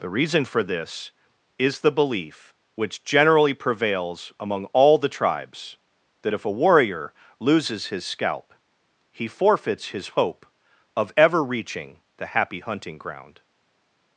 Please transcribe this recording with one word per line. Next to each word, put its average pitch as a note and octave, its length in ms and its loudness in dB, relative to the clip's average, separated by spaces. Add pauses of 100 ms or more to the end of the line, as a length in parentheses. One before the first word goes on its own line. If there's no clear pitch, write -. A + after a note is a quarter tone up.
The F#2 80 -8
reason C#3+ 360 0
for A2+ 180 -2
this F2 480 -8 (480)
is C3+ 220 -2
the D3+ 100 4
belief, A#2+ 640 -4 (180)
which G#2+ 300 -6
generally D3+ 500 4
prevails G2+ 840 -4
among G2+ 340 -6
all D3 240 8
the C#3 160 -2
tribes, D2+ 640 -6 (460)
that - 100 -2
if G2+ 140 -6
a G#2 60 -2
warrior A2+ 600 2 (260)
loses B2+ 500 0
his F#2 180 -6
scalp - 480 -6 (580)
he A#2 160 -8
forfeits F3+ 600 0
his F#2+ 200 -10
hope G#2 360 -2 (500)
of G#2 220 -2
ever D#3 260 6
reaching G#2 540 -8 (180)
the F2 120 -10
happy G2+ 320 -2
hunting G2 360 -10
ground. C#2+ 460 -16 (760)